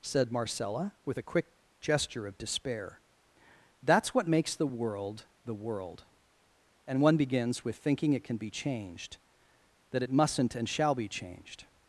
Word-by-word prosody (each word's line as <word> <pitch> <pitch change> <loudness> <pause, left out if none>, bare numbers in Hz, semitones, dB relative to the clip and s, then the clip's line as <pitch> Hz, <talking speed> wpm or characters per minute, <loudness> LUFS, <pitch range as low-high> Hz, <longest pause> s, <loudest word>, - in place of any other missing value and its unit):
said 130 -4 +1
Marcella, 120 - -2
with 135 - -3
a - - -5
quick 170 -2 0 0.3
gesture 135 -7 0
of 100 - -12
despair; - - -4 0.8
"that's - - +6
what - - +4
makes 160 -1 +3
the 160 - +1
world 110 -5 -4 0.2
the 115 -2 -6
world. 105 -3 -8 0.8
And 135 +1 +1
one 155 +2 +8
begins 125 -5 0
with 115 -2 -4
thinking 145 0 +2
it 130 - -1
can 120 - -4
be 110 -1 -8
changed 105 - -6 0.7
that 130 -1 0
it 125 +1 -2
mustn't 135 -4 +4
and 115 -2 -3
shall 150 -2 +3
be 115 -5 -4
changed! 90 -2 -10
125 Hz, 155 wpm, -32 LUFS, 110-145 Hz, 0.8 s, one